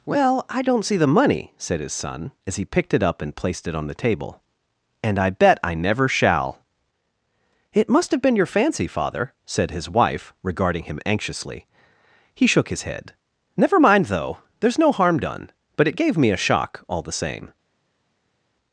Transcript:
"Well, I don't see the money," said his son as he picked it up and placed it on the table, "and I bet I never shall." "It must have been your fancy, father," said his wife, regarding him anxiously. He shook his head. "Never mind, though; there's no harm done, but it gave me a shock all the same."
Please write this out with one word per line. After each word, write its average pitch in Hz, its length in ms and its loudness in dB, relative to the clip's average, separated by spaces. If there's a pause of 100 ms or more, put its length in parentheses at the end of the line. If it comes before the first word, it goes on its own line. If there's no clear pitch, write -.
"Well, 262 440 0
I 247 140 -4
don't 247 220 0
see 208 120 0
the 156 100 4
money," 147 500 2
said 85 220 -4
his 71 140 -8
son 73 380 -8 (160)
as 95 80 -8
he 98 100 -4
picked - 300 -2
it 104 80 2
up 85 180 0
and 76 140 -8
placed - 320 -6
it 82 80 -6
on 78 100 -4
the 73 80 -8
table, 87 480 -4 (640)
"and 101 160 0
I 95 100 2
bet 92 340 4
I 85 120 -4
never 107 320 0
shall." 80 560 0 (1080)
"It 220 160 2
must 311 220 2
have 285 120 0
been 262 140 2
your 185 120 2
fancy, 214 400 0
father," 76 460 -4 (120)
said 87 240 -2
his 80 200 -8
wife, 85 520 0
regarding 87 440 -2
him 78 200 -8
anxiously. 82 600 -6 (680)
He - 140 2
shook - 220 2
his 87 120 -6
head. - 320 -10 (420)
"Never 302 240 4
mind, 202 280 6
though; 80 320 -4 (200)
there's 233 200 0
no 311 120 4
harm 175 280 2
done, 64 320 -8 (240)
but 151 120 2
it 170 100 -4
gave 302 200 0
me 117 140 4
a 90 120 -2
shock - 440 -2
all 85 140 -4
the 85 100 -12
same." 60 400 -8 (1200)